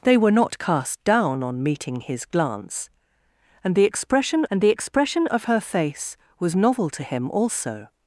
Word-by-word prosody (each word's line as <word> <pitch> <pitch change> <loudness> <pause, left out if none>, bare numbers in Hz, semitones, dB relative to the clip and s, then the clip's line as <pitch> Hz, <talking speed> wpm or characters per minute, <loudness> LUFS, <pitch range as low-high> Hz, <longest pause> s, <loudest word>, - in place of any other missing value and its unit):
They 250 -1 +7
were 220 -2 +5
not 230 +2 +3
cast 155 -8 -2
down 210 - +2
on 125 0 -5
meeting 145 -4 -3
his 125 -1 -7
glance. 110 - -3 0.7
And 185 -1 0
the 200 - +7
expression 275 +8 +1
and 195 -1 -1
the 210 0 +7
expression 290 +8 +1
of 240 -2 -1
her 230 -2 +2
face 155 -7 -3 0.2
was 175 -1 -1
novel 220 -2 +3
to 145 - -8
him 130 -1 -5
also. 125 - -2
190 Hz, 170 wpm, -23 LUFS, -, 0.7 s, They